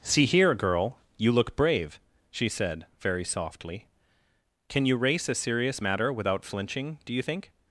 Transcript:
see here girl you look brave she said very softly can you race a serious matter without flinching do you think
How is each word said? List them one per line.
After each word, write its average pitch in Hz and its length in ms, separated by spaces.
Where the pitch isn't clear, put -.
see - 220
here 175 300
girl 95 420
you 110 140
look 120 240
brave 135 440
she 117 180
said 82 380
very 90 240
softly 85 640
can 139 200
you 127 100
race 131 320
a 123 60
serious 120 480
matter 104 320
without 98 320
flinching 135 600
do 120 80
you 127 80
think 160 320